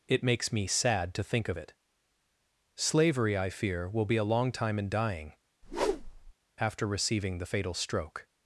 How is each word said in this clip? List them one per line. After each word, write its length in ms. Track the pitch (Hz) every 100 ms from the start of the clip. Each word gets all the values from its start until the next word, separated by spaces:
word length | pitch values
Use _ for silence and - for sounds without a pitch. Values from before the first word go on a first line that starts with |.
| -
It 160 | 131
makes 280 | 123 120 -
me 160 | 113 95
sad 460 | - 123 104 90
to 80 | 98
think 260 | 101 120 104
of 100 | 85
it. 160 | 76 _ _ _ _ _ _ _ _ _ _ -
Slavery, 640 | - 156 165 131 107 98
I 120 | 95
fear, 400 | - 104 87 90
will 160 | 110 104
be 120 | 113
a 60 |
long 280 | 104 117 127
time 260 | - 113 104
in 120 | 101
dying, 440 | 104 113 87 78 - _ _ - - - - - - - - _ -
after 300 | 110 - 107
receiving 520 | 101 - 107 95 90
the 60 |
fatal 320 | 87 107 92
stroke. 520 | 85 - 104 78 - - _